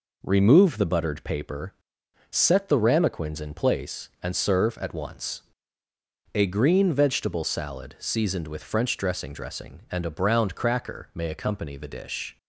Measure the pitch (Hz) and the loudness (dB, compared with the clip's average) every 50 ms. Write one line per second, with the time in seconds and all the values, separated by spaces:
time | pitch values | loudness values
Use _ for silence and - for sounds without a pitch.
0 | _ _ _ _ - - 98 98 98 104 135 175 202 175 117 104 104 82 90 85 | _ _ _ _ -2 2 4 6 8 8 8 8 8 6 4 0 0 2 2 0
1 | 80 80 73 76 _ - 82 73 73 - 71 71 80 - _ _ _ _ _ _ | 0 -2 -4 -4 _ -4 -4 -4 -4 -6 -8 -8 -8 -10 _ _ _ _ _ _
2 | _ _ _ _ _ _ - - - - 175 196 196 - 151 120 104 117 135 170 | _ _ _ _ _ _ -2 -2 2 4 4 2 4 2 2 4 6 4 4 4
3 | 175 131 - - 82 78 78 76 76 76 76 - - 131 87 69 69 - - - | 2 2 0 -2 -4 -4 -4 -6 -6 -8 -6 0 2 2 2 2 -2 -8 -10 -12
4 | - - _ _ - 90 90 - - - 95 90 101 117 - - - - - 80 | -14 -18 _ _ -6 -4 -4 -2 0 2 2 4 2 2 0 -4 -8 -6 -4 -6
5 | 73 - - - - - - - _ _ _ _ _ _ _ _ _ _ _ _ | -6 -8 -8 -10 -10 -10 -10 -10 _ _ _ _ _ _ _ _ _ _ _ _
6 | _ _ _ _ _ _ - 104 101 92 90 101 120 151 180 190 196 185 143 127 | _ _ _ _ _ _ -2 0 0 0 2 2 2 4 4 4 4 2 4 2
7 | 143 139 - - - 101 85 85 78 - - - 76 71 69 65 67 67 - - | 2 2 0 -2 -4 -2 -2 -2 -4 -2 -4 -4 -6 -6 -8 -10 -10 -14 -14 -12
8 | - - - 110 110 95 92 90 80 76 76 78 - - - 110 120 120 - - | -8 -4 -2 0 0 0 -2 -4 -4 -6 -8 -10 -8 -2 0 0 0 0 -2 -2
9 | 98 92 87 - - 71 71 - 64 65 - - 53 55 - 80 - _ 90 90 | -2 -2 -2 -4 -8 -10 -10 -10 -10 -10 -10 -10 -12 -14 -16 -18 -12 _ -6 -4
10 | 85 82 78 - 95 104 113 117 113 95 - - - 117 123 123 - - - 55 | -4 -4 -2 0 2 2 4 2 2 0 -2 -2 0 0 0 0 -4 -8 -12 -12
11 | - _ _ 85 82 80 76 - - 107 104 - - 73 71 69 71 71 64 62 | -16 _ _ -6 -4 -4 -4 -4 -4 -4 -4 -4 -6 -8 -8 -10 -10 -10 -10 -10
12 | - - - - - - - _ _ | -10 -10 -10 -10 -10 -12 -14 _ _